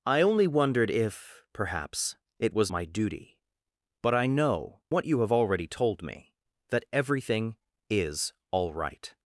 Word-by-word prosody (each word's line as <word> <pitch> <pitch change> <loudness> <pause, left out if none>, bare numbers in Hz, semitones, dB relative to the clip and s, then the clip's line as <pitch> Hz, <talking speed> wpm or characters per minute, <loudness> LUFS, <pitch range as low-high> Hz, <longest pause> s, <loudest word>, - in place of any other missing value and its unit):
I 140 +6 +5
only 205 0 +6
wondered 135 - +3
if, 110 -3 -3
perhaps, - - -3 0.2
it 115 -2 0
was 105 -3 +3
my 85 -1 -3
duty. 105 +6 -5 0.6
But 120 +1 +3
I 120 +1 +4
know 140 0 +1
what 175 +2 +2
you 150 -6 +2
have 115 +1 +2
already 100 -8 +3
told - - -1
me - - -12 0.4
that 120 - 0
everything 125 -6 0 0.3
is 75 -8 0 0.2
all 90 -3 0
right. - - -7
120 Hz, 145 wpm, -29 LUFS, 105-140 Hz, 0.6 s, only